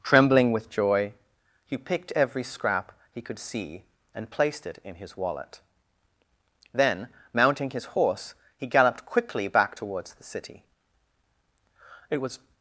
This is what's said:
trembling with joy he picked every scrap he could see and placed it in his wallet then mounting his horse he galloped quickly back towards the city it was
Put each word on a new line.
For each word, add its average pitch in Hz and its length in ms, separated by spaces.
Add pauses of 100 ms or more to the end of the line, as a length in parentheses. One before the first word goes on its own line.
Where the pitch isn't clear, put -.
trembling 131 480
with 110 180
joy 101 440 (520)
he 135 120
picked 175 360
every 131 300
scrap - 480 (220)
he 123 80
could 117 180
see 90 440 (300)
and 110 180
placed 147 360
it 85 180
in 95 120
his 90 220
wallet 87 420 (1120)
then 117 360 (240)
mounting 131 380
his - 220
horse 117 400 (240)
he 135 100
galloped 127 380
quickly 175 420
back 101 300
towards 98 400
the - 80
city - 420 (1400)
it 151 100
was 131 200 (220)